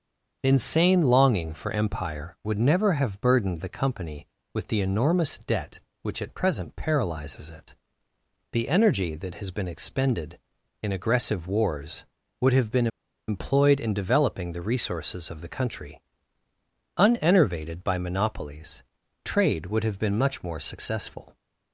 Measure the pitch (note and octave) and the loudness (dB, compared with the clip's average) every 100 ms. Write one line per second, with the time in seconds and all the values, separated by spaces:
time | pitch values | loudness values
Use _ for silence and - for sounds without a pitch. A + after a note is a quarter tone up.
0 | _ _ _ _ C3+ C3+ - D#3+ F3+ F#3 | _ _ _ _ 2 4 6 4 4 4
1 | C#3+ B2+ C3+ G2+ E2 D#2 G#2+ G#2+ G#2+ - | 6 6 6 2 -2 -6 -4 0 0 -2
2 | E2+ D2+ D#2+ - G#2+ G#2 B2 F3+ G#3 D3 | -4 -6 -10 -8 -4 0 2 4 2 2
3 | B2+ G2 A#2+ B2+ G2 E2+ D#2+ - C3+ - | 0 0 2 4 2 -2 -6 -2 -2 -2
4 | E2 D2+ - _ _ A2 - G#2+ F#2+ G2 | -6 -8 -14 _ _ -6 -2 -2 0 2
5 | C3+ F3+ D#3 - - G#2 - - _ _ | 2 2 0 -4 -2 -2 -2 -14 _ _
6 | G#2+ - G2+ - F#3 A#2+ E2+ - - D3+ | -6 -6 -8 -2 -2 -2 -6 -4 0 0
7 | F#2+ D#2 C#2+ - D#2 D#2+ - - _ _ | 0 -4 -8 -10 -12 -14 -20 -20 _ _
8 | _ _ _ _ _ A#2 A#2 E3+ A3 G2+ | _ _ _ _ _ -4 0 2 2 2
9 | F2 D#2 F#2 - G2 F2+ F2+ E2 - - | -2 -4 -8 -6 -6 -4 -6 -4 -4 0
10 | C3+ G#2+ D2+ - _ _ _ _ G#2 F#2+ | 0 0 -4 -14 _ _ _ _ -4 -2
11 | A2 A#2+ - G2 E2+ G2+ G2+ D2 D2+ - | 0 2 2 0 0 0 0 -2 -6 -8
12 | - _ _ _ B2+ C3 A2 B2+ A#2+ _ | -10 _ _ _ 2 2 2 0 0 _
13 | _ _ - G2+ - C3+ C#3+ C#3 A2+ G2+ | _ _ -6 -6 0 4 4 4 2 -2
14 | F#2 C3 B2+ - F2 E2+ F2+ B2 - E2+ | 2 2 2 -2 -6 -4 -2 -2 -2 -4
15 | - F#2 - E2 D#2+ - B2+ - D2+ - | -4 -8 -8 -10 -10 -4 -4 -4 -12 -16
16 | _ _ _ _ _ _ _ _ _ - | _ _ _ _ _ _ _ _ _ 2
17 | G#3 A#3 D#3 F#3+ A2+ E2 D#2 E2+ F#2+ F#2 | 4 4 4 4 4 0 -6 -4 -2 -2
18 | F2+ F2+ G#2+ - D2 D2+ D#2+ - _ _ | -2 0 0 -2 -10 -10 -12 -12 _ _
19 | _ _ - - F#3 E2+ F2 G#2+ G#2+ G2 | _ _ -2 2 2 0 -2 0 0 0
20 | G#2 G2+ C#3 - F2+ D#2+ - - - A2 | 0 2 0 -2 -6 -4 -6 -4 -4 -2
21 | - - - _ _ _ _ | -4 -10 -18 _ _ _ _